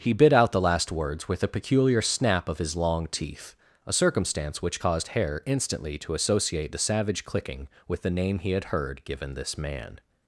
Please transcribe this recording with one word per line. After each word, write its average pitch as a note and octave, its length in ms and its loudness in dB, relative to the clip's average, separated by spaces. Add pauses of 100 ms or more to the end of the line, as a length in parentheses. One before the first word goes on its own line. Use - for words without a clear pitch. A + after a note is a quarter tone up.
He A#2+ 120 2
bit C#3+ 200 8
out A#2 180 8
the F#2+ 80 2
last F2 320 2
words D#2 360 -4
with F2+ 160 0
a G2 40 0
peculiar C3 540 2
snap G2 480 2
of E2+ 80 -2
his E2 180 -2
long E2 300 2
teeth, - 500 -8 (300)
a A#2 80 -4
circumstance E2+ 640 0
which - 220 -4
caused E2 300 0
Hare D2+ 360 -2
instantly E2 540 -4
to - 160 -6
associate D#2+ 560 0
the - 80 -10
savage G#2+ 460 -2
clicking C#2+ 420 -6 (220)
with F2 140 -4
the F#2+ 60 -2
name F#2 300 0
he F#2+ 140 -2
had F#2 140 -2
heard C#2 360 -4
given C#2 320 -8
this - 240 -8
man. C#2 400 -8 (280)